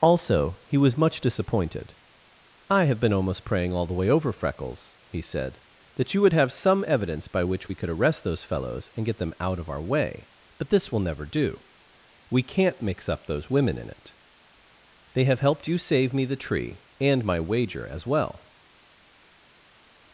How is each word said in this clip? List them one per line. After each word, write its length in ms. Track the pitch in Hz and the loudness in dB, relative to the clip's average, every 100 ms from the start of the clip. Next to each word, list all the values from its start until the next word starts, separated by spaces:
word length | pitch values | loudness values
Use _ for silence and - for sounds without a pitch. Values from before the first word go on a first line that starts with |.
Also, 560 | 160 175 - 92 73 92 | 6 4 4 2 2 -4
he 120 | - 139 | -2 2
was 200 | 139 123 | 4 4
much 240 | 160 - | 0 2
disappointed. 720 | 123 - 98 110 82 - - - - - - - - - - | -2 -2 -2 0 -2 -6 -14 -20 -20 -20 -20 -20 -20 -20 0
"I 140 | 196 | 2
have 140 | 160 110 | 2 2
been 140 | 117 | 2
almost 320 | 98 95 92 | 2 0 -2
praying 280 | - 95 90 | -2 0 0
all 120 | 90 | 0
the 140 | 87 90 | 0 0
way 100 | 95 | 2
over, 220 | 151 151 | 2 2
Freckles," 680 | - 78 67 65 60 - - - | -2 -4 -4 -10 -10 -16 -20 -10
he 140 | 87 | -10
said, 400 | - 78 65 - _ _ - | -6 -6 -6 -8 _ _ -14
"that 180 | - 127 | -4 -2
you 80 | 196 | 4
would 120 | 202 | 4
have 180 | 160 131 | 6 2
some 320 | - 190 190 196 | 2 2 2 2
evidence 400 | 135 92 78 - | 0 0 -4 -4
by 160 | 95 | -2
which 260 | 90 92 - | 0 -2 -6
we 80 | |
could 140 | 92 85 | -6 -4
arrest 340 | 82 131 156 | 0 0 0
those 220 | 98 80 | -4 -6
fellows 480 | - 76 64 60 - | -4 -6 -4 -8 -10
and 120 | - 110 | -6 -4
get 100 | 110 | -4
them 180 | 82 - | -6 -4
out 180 | 90 90 | -4 -4
of 100 | 80 | -6
our 140 | 71 | -6
way, 460 | 85 147 90 - - - _ _ | -2 -2 -2 -6 -18 -20 _ _
but 120 | 143 | 0
this 240 | 202 - | 0 2
will 80 | 113 | -2
never 260 | 90 73 76 | 0 -4 -6
do. 340 | 151 120 - - _ _ - _ - - | -2 -2 -4 -18 _ _ -20 _ -20 -2
We 120 | 127 | -2
can't 380 | 123 - 185 - | 0 2 0 0
mix 280 | 107 90 - | -4 -4 -4
up 180 | 78 - | -4 -4
those 240 | 76 - | -6 0
women 260 | 135 127 64 | 2 2 -2
in 120 | 57 | -8
it. 260 | - - - _ _ _ _ _ - _ _ _ | -16 -20 -20 _ _ _ _ _ -20 _ _ _
They 100 | 127 | 0
have 160 | 131 123 | 2 4
helped 260 | 139 151 - | 2 0 -2
you 100 | 175 | -4
save 360 | - 139 131 | 0 2 2
me 120 | 135 | 0
the 120 | 131 135 | -2 -4
tree 460 | - 87 60 - - - | -4 -4 -4 -10 -20 -2
and 240 | 139 135 | 2 2
my 160 | 107 85 | 2 0
wager 440 | 82 117 113 67 | 0 0 -2 -6
as 220 | 55 76 120 | -10 -10 -2
well. 380 | 147 104 - - _ _ _ _ _ _ _ _ _ _ _ _ _ _ _ _ | -2 -2 -8 -20 _ _ _ _ _ _ _ _ _ _ _ _ _ _ _ _